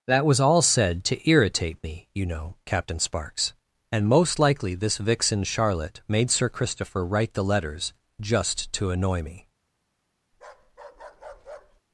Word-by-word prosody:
That 130 +3 +3
was 140 -3 +5
all 160 +6 +6
said 95 - +4
to 130 +4 -1
irritate 95 - +3
me, 80 +1 -12
you 100 -1 -4
know, 85 +1 -9
Captain 80 - -4
Sparks; 80 - -2 0.4
and 105 -2 0
most 155 +7 +4
likely 140 -11 +2
this 105 +3 -1
vixen 110 -1 +1
Charlotte 100 -1 -2
made 110 +3 +1
Sir 125 -1 +3
Christopher 95 -3 -5
write 105 +5 -1
the 100 - -2
letters 90 -5 -2 0.3
just 110 -2 -1
to 100 - -2
annoy 90 -1 -2
me. 80 +4 -15
105 Hz, 135 wpm, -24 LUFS, 90-120 Hz, 0.4 s, all